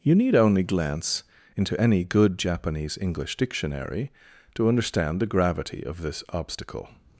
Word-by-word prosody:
You 155 +4 +6
need 245 +6 +5
only 100 -4 +6
glance 85 -4 -1 0.3
into 100 0 -1
any 110 -6 +4
good 105 0 +4
Japanese 80 -4 -3
English 90 -4 -4
dictionary 70 -2 -4 0.4
to 115 -1 +2
understand 95 -7 +1
the - - +3
gravity 90 -4 -1
of 85 +4 -9
this 75 -2 -6
obstacle. - - -8
90 Hz, 140 wpm, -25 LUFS, 80-105 Hz, 0.4 s, You